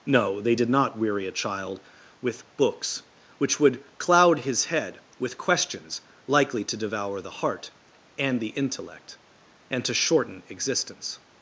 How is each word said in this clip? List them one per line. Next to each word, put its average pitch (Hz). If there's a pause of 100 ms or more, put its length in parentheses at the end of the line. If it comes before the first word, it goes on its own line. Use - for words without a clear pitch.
No, 104
they 117
did 117
not 127
weary 104
a 92
child 98 (400)
with 120 (120)
books - (360)
which 139
would 135 (140)
cloud 175
his 127
head 110 (180)
with 127
questions 92 (240)
likely 139
to -
devour 101
the 90
heart - (460)
and 131
the 113
intellect, 87 (520)
and 123
to 120
shorten 110
existence. - (220)